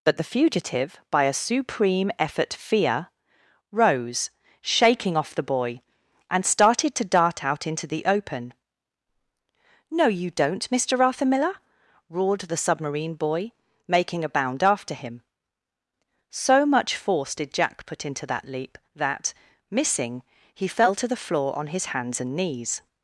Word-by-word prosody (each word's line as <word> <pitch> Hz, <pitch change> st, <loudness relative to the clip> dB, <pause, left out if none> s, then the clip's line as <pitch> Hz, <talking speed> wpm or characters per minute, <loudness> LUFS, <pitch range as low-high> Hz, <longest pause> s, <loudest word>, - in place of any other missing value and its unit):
But 155 Hz, -, +3 dB
the 165 Hz, -, -2 dB
fugitive, 175 Hz, -, 0 dB
by 145 Hz, -2 st, +4 dB
a 135 Hz, -, +1 dB
supreme 200 Hz, -, 0 dB
effort -, -, -1 dB
fear, -, -, 0 dB, 0.6 s
rose, 135 Hz, -, +2 dB, 0.3 s
shaking 230 Hz, -6 st, +4 dB
off 155 Hz, -1 st, -2 dB
the 160 Hz, -, -2 dB
boy, 125 Hz, -3 st, -3 dB, 0.5 s
and 185 Hz, +1 st, +1 dB
started 235 Hz, +8 st, +5 dB
to 240 Hz, -, 0 dB
dart 170 Hz, -4 st, +3 dB
out 145 Hz, +4 st, -2 dB
into 160 Hz, +1 st, -4 dB
the 155 Hz, 0 st, -5 dB
open. 140 Hz, -12 st, -1 dB, 1.4 s
"No, 325 Hz, -1 st, +4 dB
you 180 Hz, -5 st, -1 dB
don't 170 Hz, -, -1 dB
Mister 255 Hz, +1 st, +3 dB
Arthur 255 Hz, +2 st, +2 dB
Miller!" 285 Hz, +8 st, +2 dB, 0.5 s
roared 190 Hz, +4 st, 0 dB
the 170 Hz, -4 st, -3 dB
submarine 160 Hz, -1 st, -2 dB
boy, 160 Hz, +7 st, -3 dB, 0.4 s
making 175 Hz, -1 st, +1 dB
a 155 Hz, -, -3 dB
bound 135 Hz, +2 st, -1 dB
after 195 Hz, -5 st, +3 dB
him. 120 Hz, -3 st, -12 dB, 1.1 s
So 270 Hz, +2 st, +5 dB
much 270 Hz, -4 st, +3 dB
force 165 Hz, -9 st, -2 dB
did 145 Hz, -3 st, -7 dB
Jack 170 Hz, -, -1 dB
put 160 Hz, -1 st, -10 dB
into 140 Hz, -3 st, -7 dB
that -, -, -5 dB
leap 130 Hz, 0 st, -10 dB, 0.2 s
that, -, -, -2 dB, 0.4 s
missing, 125 Hz, -, 0 dB, 0.3 s
he 190 Hz, -, -4 dB
fell 195 Hz, -1 st, +4 dB
to 245 Hz, +5 st, -2 dB
the 255 Hz, -2 st, -4 dB
floor 140 Hz, -5 st, -2 dB
on 150 Hz, +1 st, -5 dB
his 185 Hz, +4 st, -3 dB
hands 125 Hz, -1 st, -4 dB
and 125 Hz, +2 st, -6 dB
knees. 145 Hz, -, -3 dB
170 Hz, 150 wpm, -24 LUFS, 140-210 Hz, 1.4 s, started